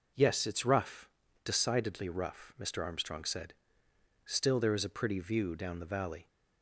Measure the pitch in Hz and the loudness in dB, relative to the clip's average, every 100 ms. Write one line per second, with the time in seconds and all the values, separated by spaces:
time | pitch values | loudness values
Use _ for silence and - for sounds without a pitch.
0 | _ - 135 - 113 - 120 131 - - | _ 6 6 6 -2 0 4 4 2 -12
1 | - _ _ _ - - - 120 110 90 | -20 _ _ _ -2 0 2 2 0 -4
2 | 95 87 87 - - - - - 85 80 | -4 -2 -4 -6 -20 -8 -6 -4 -4 -4
3 | - 80 78 90 82 - _ _ _ _ | -6 -6 -6 -6 -8 -16 _ _ _ _
4 | _ _ - - 135 131 110 104 98 - | _ _ -6 0 2 4 4 2 -2 -2
5 | 110 95 87 110 95 80 92 85 85 98 | -2 -2 0 0 0 -2 -4 -6 -4 -4
6 | 92 82 - _ _ _ | -4 -6 -12 _ _ _